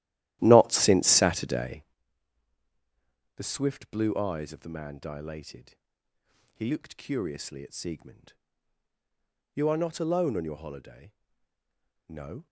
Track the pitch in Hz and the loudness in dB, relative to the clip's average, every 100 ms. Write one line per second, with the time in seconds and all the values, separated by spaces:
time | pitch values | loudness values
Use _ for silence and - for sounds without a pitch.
0 | _ _ _ _ 110 117 - - - 92 | _ _ _ _ 10 10 10 2 4 4
1 | - - 92 - - 62 64 - _ _ | 6 4 4 0 -4 -4 -6 -10 _ _
2 | _ _ _ _ _ _ _ _ _ _ | _ _ _ _ _ _ _ _ _ _
3 | _ _ _ - - - 139 - - 107 | _ _ _ -12 -10 -2 -4 -4 -10 -2
4 | 110 98 101 80 76 78 85 80 73 71 | -2 0 -2 -4 -8 -12 -12 -10 -10 -12
5 | 80 73 76 78 73 62 64 _ _ _ | -10 -10 -10 -12 -14 -20 -20 _ _ _
6 | _ _ _ _ _ _ 113 147 - - | _ _ _ _ _ _ -6 -6 -8 -18
7 | - 135 87 73 - 69 69 - 87 78 | -6 -6 -4 -8 -12 -14 -14 -10 -10 -10
8 | 65 53 - _ _ _ _ _ _ _ | -14 -20 -20 _ _ _ _ _ _ _
9 | _ _ _ _ _ - 151 156 165 - | _ _ _ _ _ -2 0 0 -4 -4
10 | 160 175 170 98 80 73 80 69 64 60 | -2 0 0 -2 -4 -8 -12 -12 -16 -20
11 | 76 _ _ _ _ _ _ _ _ _ | -20 _ _ _ _ _ _ _ _ _
12 | - 80 71 110 - | -16 -14 -12 -14 -14